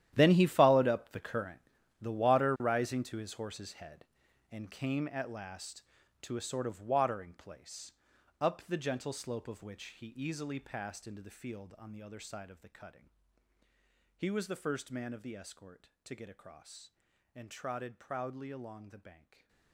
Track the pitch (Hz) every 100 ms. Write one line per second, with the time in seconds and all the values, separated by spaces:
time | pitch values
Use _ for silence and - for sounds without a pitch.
0 | _ - 156 180 180 - 135 135 123 113
1 | - - - 117 95 73 _ _ _ _
2 | 113 110 117 131 135 135 120 117 120 127
3 | 120 110 104 - 107 - 98 - 82 76
4 | - _ _ _ _ 110 101 - 135 139
5 | 147 139 120 113 95 95 - - _ _
6 | _ _ - 120 - 131 123 95 104 139
7 | 131 107 90 - 101 76 76 - - _
8 | _ _ _ _ 156 175 - 170 139 127
9 | 143 131 - 117 - 101 107 98 - -
10 | 113 120 147 151 147 135 - 117 104 -
11 | 117 104 98 - 127 107 98 95 110 107
12 | 104 104 - 107 95 92 - - 95 -
13 | 65 _ _ _ _ _ _ _ _ _
14 | _ _ 180 208 185 180 151 139 - 127
15 | 120 120 120 104 95 - 95 90 _ _
16 | - 113 113 95 92 78 - - - _
17 | _ _ _ 120 110 - 131 123 123 117
18 | - 131 127 131 135 135 117 107 104 107
19 | 95 82 78 _ _ _ _